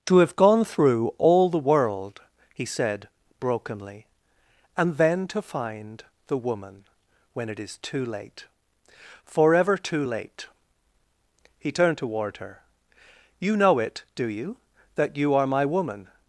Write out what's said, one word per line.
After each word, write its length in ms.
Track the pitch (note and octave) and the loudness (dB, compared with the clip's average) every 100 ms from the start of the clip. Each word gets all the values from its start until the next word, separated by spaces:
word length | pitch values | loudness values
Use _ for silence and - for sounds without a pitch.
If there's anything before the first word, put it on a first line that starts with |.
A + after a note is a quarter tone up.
"To 120 | - F#3 | 6 6
have 180 | E3+ | 6
gone 300 | - G3 A3+ | 6 6 6
through 480 | A3 - D3 A#2 A#2 - | 0 2 4 4 -2 2
all 320 | D#3+ F3+ F3+ | 4 4 4
the 80 | E3 | 0
world," 640 | C3+ D3+ A#2+ G2 G2 - _ _ _ | 2 2 2 -4 -10 -16 _ _ _
he 120 | - | -10
said, 420 | B2 - A#2 G#2 - _ _ _ | -8 -4 -4 -4 -12 _ _ _
brokenly, 680 | B2+ A#2+ - G#2+ G2 G#2 _ _ _ _ _ _ _ - | -4 -4 -6 -12 -12 -18 _ _ _ _ _ _ _ -2
"and 200 | F3 C#3+ | -2 2
then 300 | D#3+ F3+ F#3+ | 2 2 -4
to 120 | G#3+ | -8
find 640 | - D3+ A2+ G#2+ G#2+ A2 - _ _ | -8 -8 -8 -10 -14 -18 -20 _ _
the 100 | C3+ | -4
Woman, 480 | A#2+ G#2+ G2 F#2+ _ _ _ _ _ | -4 -6 -10 -20 _ _ _ _ _
when 160 | C3 A2+ | -10 -8
it 100 | G#2 | -8
is 180 | G2+ - | -12 -14
too 280 | - C#3+ | -10 -8
late. 400 | B2 G#2 G#2+ - - _ _ _ _ _ - - | -6 -8 -14 -20 -20 _ _ _ _ _ -20 -20
Forever 520 | _ - D#3 E3+ F#3 F#3+ | _ 2 4 4 2 -2
too 280 | - D#3+ | -2 -4
late." 420 | C3+ A2 - - - _ _ _ _ _ _ _ _ _ _ _ | -4 -6 -10 -16 -20 _ _ _ _ _ _ _ _ _ _ _
He 140 | D3+ | -8
turned 260 | D#3 F3 D3+ | 0 0 0
toward 380 | B2+ A2 G#2 - | -6 -4 -6 -8
her. 260 | G2 F#2+ _ _ _ _ _ _ _ _ | -16 -18 _ _ _ _ _ _ _ _
"You 180 | F#3 G#3+ | -2 2
know 220 | G3+ C3+ | 4 4
it, 260 | A2 - _ | -2 -6 _
do 120 | - A#2 | -6 -4
you? 320 | G#2 D3+ B3 _ _ _ - | -4 -8 -12 _ _ _ -4
That 200 | D3 D3 | -4 0
you 180 | D3 | 2
are 120 | C#3 C3+ | 2 2
my 180 | C3+ | 0
woman?" 460 | C#3 F3+ D#3+ G2+ F#2 _ | 0 -2 -4 -8 -16 _